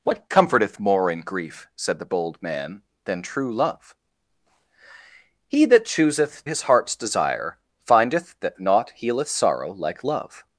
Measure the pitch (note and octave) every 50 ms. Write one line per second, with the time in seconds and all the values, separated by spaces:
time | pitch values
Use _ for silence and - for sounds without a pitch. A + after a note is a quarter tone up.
0 | _ - A3 - _ _ - G3 F3+ D#3+ - A#2+ G#2+ G2 - - G#2 G2 G2 F#2+
1 | F#2 F2+ E2+ E2+ D#2+ - F#2 F#2 E2 D2+ - - - _ _ - - - F2 D#2
2 | F2+ - F#2+ F2+ E2 E2 D#2+ _ - E2 D#2 C#2 C#2+ D2+ F#2+ G#2 _ _ _ _
3 | _ - F#2+ F2+ F2+ - - C#3+ C3+ B2+ A2 A2+ D3 D#3 - _ _ - _ _
4 | _ _ _ _ _ _ _ _ _ _ _ _ _ _ _ _ - - - -
5 | - - - - _ _ _ _ _ _ - D4 D#4 A#3 B3 A3+ A3+ - - -
6 | D#3 D3+ D3 D3+ D3 C#3+ - - _ D3 D#3+ - - - B2+ A#2+ - - - _
7 | A#2+ G#2+ - G2 D#2 C#2+ B1 A1 - E2 - _ _ _ _ _ _ - A#2+ A2+
8 | A#2 B2 D3 F3 F3 - _ _ - F2 - - F#2 F#2+ F#2+ A2 B2 - - -
9 | A#2 A#2 A#2+ C3+ D3+ - - - - F#2 C2+ B1 C2 D#2 F#2+ F#2+ D#2 D#2 - -
10 | - C3+ D3+ A2+ - - - - _ _ _